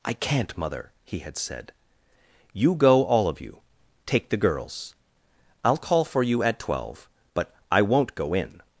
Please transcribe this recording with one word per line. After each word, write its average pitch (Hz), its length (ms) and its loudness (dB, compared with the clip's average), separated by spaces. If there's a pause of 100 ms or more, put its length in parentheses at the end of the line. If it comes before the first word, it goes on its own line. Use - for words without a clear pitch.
"I 120 100 -4
can't, - 440 -2
mother," 73 360 -8 (100)
he - 160 -8
had 76 180 -10
said. - 360 -10 (800)
"You 131 200 2
go 131 320 6
all 110 220 2
of 76 120 -4
you. - 220 -14 (460)
Take - 240 -2
the 104 120 0
girls. 71 520 -4 (680)
I'll 131 140 2
call 165 280 0
for 131 180 -2
you 120 180 0
at 117 160 -2
twelve 58 500 -8 (280)
but - 180 -4 (180)
I 98 120 6
won't 120 320 0
go 78 180 -4
in." - 300 -6 (160)